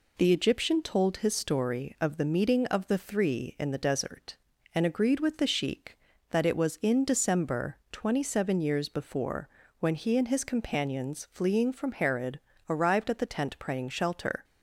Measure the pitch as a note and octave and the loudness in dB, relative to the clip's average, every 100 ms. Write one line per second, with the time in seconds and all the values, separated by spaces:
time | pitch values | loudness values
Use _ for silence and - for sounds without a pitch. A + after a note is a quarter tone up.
0 | _ - F3+ F3 A3+ A#3+ - D#4+ - G3 | _ 2 4 6 4 2 0 0 2 2
1 | F#3+ F#3 G#3+ - - C#3+ B2 B2 C#3 - | 2 0 -2 -2 -2 0 0 -4 -8 -4
2 | D#3 D#3 D3+ E3+ G#3+ B3 B3 G3 F#3 G3 | -4 0 0 2 4 2 2 -2 0 -2
3 | - G3+ F3+ A#2+ B2 - C#3+ C3+ C#3+ C3+ | -2 0 0 0 -6 -4 -4 0 0 0
4 | - - - - _ _ _ E3 E3+ E3 | -4 -12 -20 -20 _ _ _ 0 0 2
5 | A3+ C#4 D#4 D4+ C#4 - C3+ - - - | 2 2 0 0 0 0 -4 -6 -14 -20
6 | _ _ _ E3 E3 - D#3+ - G#3+ B3 | _ _ _ 0 2 2 0 0 2 2
7 | C4+ B3+ - F3+ C#3+ B2 C3 - _ - | 2 0 2 0 0 -4 -4 -10 _ -6
8 | G#3+ B3+ C#4 A3 F#3+ F#3 D3+ D3 D3 D3 | -2 -2 0 -2 0 0 2 0 -2 -6
9 | - C#3 A#2+ - - _ - _ E3 D#3+ | -4 -4 -4 -6 -10 _ -20 _ -2 0
10 | A3+ A#3+ A#3+ C4+ - A#3+ - D3 C#3+ C3+ | 0 2 2 -2 0 -4 -2 -2 -2 -2
11 | C3 D3+ - - F#3 G#3+ B3 C4 C#4 - | -4 -8 -12 -2 0 2 0 0 -6 0
12 | D3 B2+ B2+ C#3 _ _ - D#3 E3+ F#3 | 0 0 -4 -6 _ _ -4 2 4 2
13 | - A3 A#3+ - C#3 - - C3 B2+ - | 0 -4 -4 -2 -4 -4 -6 -4 -4 -2
14 | F3 F3 - - - _ | -2 -2 -4 -6 -10 _